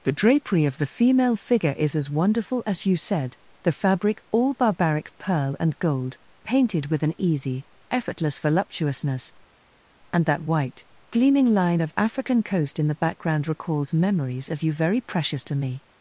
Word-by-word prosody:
The 135 - +1
drapery 210 - +3
of 140 -2 -3
the 145 - 0
female 250 - +3
figure 200 - 0
is 150 0 0
as 145 -2 -1
wonderful 215 - 0
as 200 -2 0
you 190 - +4
said; 155 -7 0 0.3
the 170 - +2
fabric 195 +5 0
all 245 +5 +3
barbaric 175 - +1
pearl 140 -7 -1
and 160 -2 0
gold, 130 -6 -2 0.3
painted 220 - +1
with 155 0 -2
an 155 +1 +1
easy, 140 -6 -2 0.3
effortless 165 - -2
voluptuousness, 150 -5 -1 0.8
and 170 -1 +4
that 155 +1 -1
white, 150 -6 -2 0.2
gleaming 260 -1 +5
line 175 -3 +2
of 155 -1 -3
African 235 +2 +1
coast 175 -10 -2
in 155 - +1
the 150 +1 -2
background 160 -2 -1
recalls 155 -1 -1
memories 140 -9 0
of 160 -2 -6
you 160 -1 +1
very 165 +10 +1
precious 155 - -2
to 145 - -4
me. 135 -1 -4
165 Hz, 165 wpm, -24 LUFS, 145-210 Hz, 0.8 s, gleaming